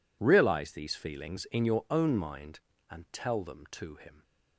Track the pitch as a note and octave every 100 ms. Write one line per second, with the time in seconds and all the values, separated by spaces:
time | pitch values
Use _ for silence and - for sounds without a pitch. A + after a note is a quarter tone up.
0 | _ _ G#2+ G3 G#2+ D#2 C#2+ D2+ D2+ -
1 | E2 C#2+ D2+ F2+ - A#2 A#2 A2 - D#3+
2 | D#3+ A#2 D#2 C#2 D2 D#2+ _ _ _ D#2+
3 | F2 - B2+ A2+ E2 D2 C#2 - E2 D2
4 | - C#2+ _ _ _